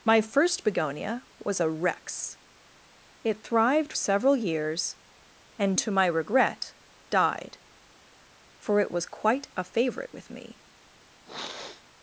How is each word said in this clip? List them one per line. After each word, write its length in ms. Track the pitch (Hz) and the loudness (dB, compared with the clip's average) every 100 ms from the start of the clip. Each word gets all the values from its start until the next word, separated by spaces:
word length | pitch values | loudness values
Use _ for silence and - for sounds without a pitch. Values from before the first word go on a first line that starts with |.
My 160 | - 220 | 6 4
first 440 | 220 277 349 - | 4 2 2 2
Begonia 640 | 220 175 151 147 180 240 - - | 0 0 -2 -4 -6 -6 -10 -8
was 220 | - 196 | -4 0
a 100 | 160 | 0
Rex. 720 | 156 170 - - - - - - - - - - - - - | 0 -2 -2 -12 -10 -12 -14 -20 -20 -20 -20 -20 -20 -20 -6
It 200 | 220 214 | -4 -4
thrived 500 | - 233 233 294 - | 0 2 4 2 0
several 420 | - - 196 254 | -4 0 2 4
years, 640 | 277 202 160 156 165 - - - - - - - - | 2 2 -2 -2 -4 -6 -10 -20 -20 -20 -20 -20 -2
and 180 | 202 | 0
to 160 | 185 - | 0 0
my 140 | 196 | 2
regret 680 | 185 160 165 247 190 - - - - - - | 2 0 2 2 2 0 -14 -16 -20 -20 -2
died, 480 | 196 165 - - - - - - - - - - - - - | 2 2 0 -12 -18 -20 -20 -20 -20 -20 -20 -20 -20 -20 -14
for 220 | - 208 | 0 2
it 140 | 202 | 2
was 120 | 175 | -2
quite 440 | - - 214 269 - - | -6 -2 0 0 -4 -8
a 80 | |
favorite 480 | 180 226 262 - - | -4 0 0 -2 -10
with 180 | - - | -12 -14
me. 320 | - - - - - - - - - - - - - - - - _ | -16 -16 -20 -20 -20 -20 -20 -20 -20 -16 -12 -12 -12 -14 -18 -20 _